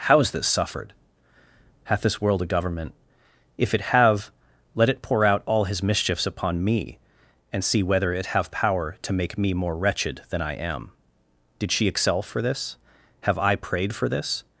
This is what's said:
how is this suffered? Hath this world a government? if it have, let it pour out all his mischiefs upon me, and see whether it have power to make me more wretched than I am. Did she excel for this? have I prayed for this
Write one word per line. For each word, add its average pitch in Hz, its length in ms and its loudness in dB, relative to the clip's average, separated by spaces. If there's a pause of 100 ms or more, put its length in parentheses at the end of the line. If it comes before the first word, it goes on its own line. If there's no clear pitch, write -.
how 147 140 8
is 135 120 2
this - 160 -4
suffered? - 460 -4 (880)
Hath 107 180 -2
this - 180 0
world 101 220 2
a 90 60 -2
government? 85 480 -2 (600)
if - 180 2
it 104 60 0
have, 113 500 4 (420)
let 113 160 4
it - 140 -4
pour 110 200 2
out 101 220 4
all 110 200 2
his 92 180 -4
mischiefs 98 420 0
upon 87 380 -2
me, 101 340 -2 (560)
and 101 100 -2
see 104 200 0
whether 92 280 2
it 92 160 -4
have - 220 0
power 90 540 -2
to - 100 -4
make 90 240 -2
me 101 160 0
more 87 240 -2
wretched 82 520 -2
than 85 120 -4
I 76 140 -4
am. 73 360 -8 (680)
Did 101 120 -2
she 110 160 0
excel 95 360 0
for - 180 -4
this? 127 360 -4 (440)
have 92 160 2
I 98 180 2
prayed 98 380 -4
for 123 160 -2
this 139 340 -6 (160)